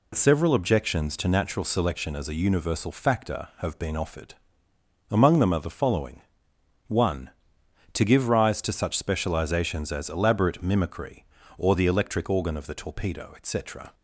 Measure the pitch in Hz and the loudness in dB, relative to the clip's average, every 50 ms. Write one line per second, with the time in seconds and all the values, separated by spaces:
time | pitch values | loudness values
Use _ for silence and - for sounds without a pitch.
0 | _ _ - - - 143 147 147 165 165 139 107 87 - 110 107 - - - 82 | _ _ -8 2 4 4 4 6 4 2 2 2 4 2 2 2 2 0 -2 -2
1 | 76 76 - - - 90 92 98 92 - - - - - - 95 85 87 85 - | -2 -2 -4 -2 0 2 2 2 0 -2 -4 -6 -6 -4 -2 0 0 0 -2 -4
2 | - 80 73 71 73 76 78 80 90 101 98 90 78 85 82 - - 87 - - | -6 -6 -6 -6 -6 -6 -4 0 2 2 2 0 0 -2 -4 -4 -6 -12 -12 -2
3 | - 143 123 - - - 73 - - - _ - - 82 78 _ 82 78 78 78 | 0 0 0 0 -4 -8 -8 -8 -8 -14 _ -8 -8 -8 -6 _ -6 -6 -4 -4
4 | 80 - - - - - - _ _ _ _ _ _ _ _ _ _ _ _ _ | -6 -8 -10 -18 -18 -20 -20 _ _ _ _ _ _ _ _ _ _ _ _ _
5 | _ _ 104 107 127 147 170 160 120 92 87 78 - - - - 139 131 110 80 | _ _ 4 6 6 6 6 6 4 4 2 0 -2 -6 -6 -2 0 0 0 0
6 | 69 64 67 - _ _ _ _ _ _ _ _ _ _ _ _ _ _ 107 113 | -4 -8 -14 -20 _ _ _ _ _ _ _ _ _ _ _ _ _ _ 0 2
7 | 120 98 73 67 65 - _ _ _ _ _ _ _ _ _ _ _ _ _ - | 2 2 0 -4 -10 -14 _ _ _ _ _ _ _ _ _ _ _ _ _ 0
8 | 110 98 127 135 131 117 117 113 110 110 104 - - - 101 - - 85 - - | 4 4 4 4 4 4 4 4 4 4 2 0 -4 -6 -4 -4 -4 -4 -4 -6
9 | - - 95 - - 98 85 80 80 73 82 85 85 - - 80 76 - - 73 | -2 -2 -4 -2 -2 -2 0 0 0 0 0 -2 -2 -2 -4 -6 -6 -6 -6 -8
10 | 71 - 82 85 101 110 113 95 95 87 - - 85 90 101 101 90 - - - | -8 -8 -4 0 2 2 4 4 2 0 0 -2 -2 0 2 2 0 -2 -4 -12
11 | 71 - - - _ _ _ _ - - - - - 95 98 85 92 90 90 101 | -12 -12 -14 -20 _ _ _ _ -20 -20 -10 0 2 2 4 4 4 2 2 0
12 | 101 - - 95 80 - 95 95 85 85 78 76 71 - 76 - - 80 - - | -2 -2 -4 -6 -2 -2 -2 -2 -2 -2 -4 -6 -8 -10 -12 -10 -10 -10 -8 -6
13 | - 98 82 - - 71 - - _ - - - - - - - - - _ _ | -6 -6 -6 -8 -12 -16 -18 -16 _ -8 -8 -6 -8 -8 -16 -16 -16 -18 _ _